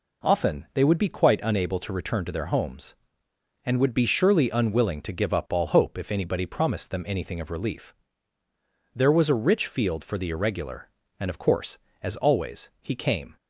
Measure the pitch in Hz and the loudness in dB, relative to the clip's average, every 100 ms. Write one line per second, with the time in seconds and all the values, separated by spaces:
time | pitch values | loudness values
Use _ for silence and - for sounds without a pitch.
0 | _ _ 123 202 107 73 - - 143 165 | _ _ 0 2 2 -2 -6 2 2 4
1 | 208 - 151 107 107 104 87 92 - 95 | 0 4 4 4 2 0 0 -2 -4 -6
2 | - 107 85 80 78 135 78 65 - - | -2 -4 -2 -6 -2 -2 -2 -8 -14 -14
3 | _ _ _ _ _ _ - 123 135 120 | _ _ _ _ _ _ -2 0 2 2
4 | 120 - 185 196 127 117 113 107 107 73 | 0 4 4 4 2 2 2 2 2 -2
5 | - 90 98 90 - 90 80 175 78 - | -8 -4 0 0 0 -2 4 2 2 -6
6 | - 101 87 90 92 - 160 90 - 90 | -4 -4 -2 -4 -4 -2 -2 -2 -6 -8
7 | 90 95 85 85 80 82 107 87 - _ | -4 -6 -4 -8 -6 -4 -4 -6 -14 _
8 | _ _ _ _ _ _ _ _ _ 113 | _ _ _ _ _ _ _ _ _ 2
9 | 131 160 151 123 123 220 - - 98 82 | 4 6 4 2 2 0 -2 -2 -2 -2
10 | - 98 87 80 107 95 69 64 - _ | -4 -4 -4 -2 -2 -2 -8 -10 -14 _
11 | _ _ 92 - - 110 - - _ _ | _ _ -6 0 2 2 -2 -10 _ _
12 | 101 - 147 117 69 - - _ - 123 | -8 0 2 2 -2 -8 -12 _ -8 -4
13 | - 95 64 - | -2 -2 -6 -18